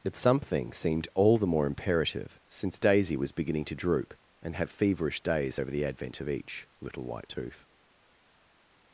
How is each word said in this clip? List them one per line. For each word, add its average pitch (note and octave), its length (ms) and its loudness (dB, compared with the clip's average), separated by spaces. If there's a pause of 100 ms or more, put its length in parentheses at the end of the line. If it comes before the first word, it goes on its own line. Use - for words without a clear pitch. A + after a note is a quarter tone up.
But F#2+ 120 -4
something G2+ 580 2
seemed D#2+ 400 0
all G#2+ 240 6
the G#2 100 2
more D#2 200 2
imperative, D2+ 720 -2 (100)
since - 300 -6
Daisy G2+ 360 4
was C#2 160 -2
beginning D2+ 340 -2
to D#2+ 100 -6
droop D#2 400 0 (260)
and E2 140 -8
have E2+ 160 -2
feverish F2 500 0
days D2 380 0
over C2 120 -2
the C#2+ 140 -2
advent C2 380 -6
of C#2 80 -4
each - 380 -6 (140)
little C2+ 240 -10
white A#1 240 -10
tooth. - 380 -10 (1300)